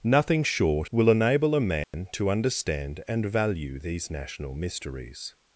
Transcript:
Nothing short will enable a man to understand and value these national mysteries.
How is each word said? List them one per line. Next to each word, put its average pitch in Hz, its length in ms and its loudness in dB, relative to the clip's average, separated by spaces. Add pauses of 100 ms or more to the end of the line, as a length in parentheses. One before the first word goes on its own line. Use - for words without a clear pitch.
Nothing 147 380 4
short 78 500 2
will 113 180 6
enable 131 460 4
a 147 60 4
man 87 520 -2
to 98 160 0
understand 80 800 -2
and 113 180 -2
value 98 540 -2
these 85 320 -6
national 69 420 -8
mysteries. 67 840 -8 (200)